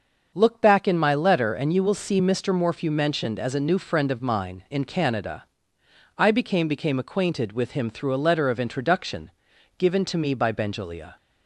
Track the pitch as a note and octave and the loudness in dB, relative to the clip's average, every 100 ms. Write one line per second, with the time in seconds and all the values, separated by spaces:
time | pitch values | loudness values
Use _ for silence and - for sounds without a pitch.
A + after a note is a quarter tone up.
0 | _ _ _ E3 A3+ - G#3+ G3 - F3 | _ _ _ 2 2 6 6 6 4 2
1 | D3 C#3+ F3+ E3+ A2 G2 C#3+ F3+ F#3+ G3+ | 2 2 4 4 2 0 0 0 0 -2
2 | - G3 F#3 F#3+ - F#3 F3 D#3+ D#3+ D3+ | 0 2 2 0 0 0 0 -2 -2 0
3 | D3 D3 A#2 G2+ A#2+ C#3+ D3 F#3 - D#3+ | 0 -2 -4 -4 -2 -2 0 -2 0 -2
4 | C#3 A#2+ B2+ A2 F#2 F#2 _ C#3+ C3+ - | 0 -2 -2 -2 -2 -10 _ -6 -4 0
5 | D3 A2 F2+ D#2 - _ _ _ _ _ | 0 -2 -6 -12 -16 _ _ _ _ _
6 | _ - G3+ A3+ - F#3 D#3+ D3 D#3+ C3 | _ 2 2 2 0 0 0 0 0 -2
7 | - - F3+ D3+ G#2+ A2 A#2+ D3+ A#2 - | -2 -2 -2 0 -4 -2 -2 -2 -4 -4
8 | C#3 C3 D#3 E3 C#3 A2+ A#2+ - B2 F#3 | -4 0 2 2 0 0 -4 -4 0 0
9 | - F2+ D#2 _ _ _ _ _ F3+ F#3+ | -2 -10 -12 _ _ _ _ _ 0 0
10 | F#3 E3+ D3 B2+ A#2 A2 G#2+ G2+ F2+ E2+ | -2 -2 -2 0 -2 0 -4 -6 -8 -10
11 | D2+ - _ _ | -14 -20 _ _